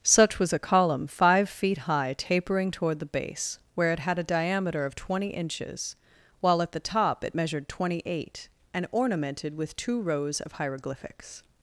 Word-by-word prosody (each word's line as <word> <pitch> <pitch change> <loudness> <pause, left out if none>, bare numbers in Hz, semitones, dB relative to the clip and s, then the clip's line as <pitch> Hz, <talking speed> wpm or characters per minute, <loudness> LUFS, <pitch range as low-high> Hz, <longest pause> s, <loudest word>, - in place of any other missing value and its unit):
Such 220 -1 +9
was 185 -3 +2
a 165 - +3
column 165 -4 +3
five 185 +6 +6
feet 195 0 -1
high 140 -5 -1
tapering 190 +4 +1
toward 165 -2 -1
the 150 -2 -10
base, - - -3 0.2
where 170 -1 +3
it 165 - -1
had 180 +4 -1
a 175 - -1
diameter 170 -1 0
of 140 -1 -4
twenty 190 +1 -3
inches 175 -6 -6 0.4
while 175 -2 +4
at 170 - -6
the 160 - -5
top 210 +7 +1
it - - -5
measured 160 -3 -2
twenty 175 -1 -3
eight, 165 -4 -6 0.3
and 180 0 -2
ornamented 150 - -1
with 155 -1 -6
two 240 -1 -2
rows 145 -5 -1
of 155 - -11
hieroglyphics. 135 -2 -8
170 Hz, 175 wpm, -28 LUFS, 150-185 Hz, 0.4 s, Such